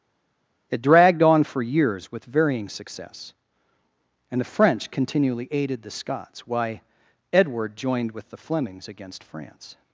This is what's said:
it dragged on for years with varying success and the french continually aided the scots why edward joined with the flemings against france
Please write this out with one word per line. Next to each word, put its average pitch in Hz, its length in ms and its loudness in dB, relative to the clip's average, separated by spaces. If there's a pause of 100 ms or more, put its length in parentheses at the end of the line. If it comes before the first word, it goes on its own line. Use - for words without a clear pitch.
(680)
it 123 120 -4
dragged 165 400 8
on 160 220 6
for 135 180 -4
years 117 500 0
with 117 140 -10
varying 127 440 0
success - 640 -16 (960)
and 123 100 -2
the 123 100 -4
french 190 400 2
continually 131 600 -2
aided 135 320 -4
the 107 80 -16
scots - 560 -10
why 117 360 -4 (520)
edward 117 420 2
joined 120 360 -2
with 107 180 -14
the 110 80 -16
flemings 107 500 -6
against 95 360 -16
france - 520 -16 (180)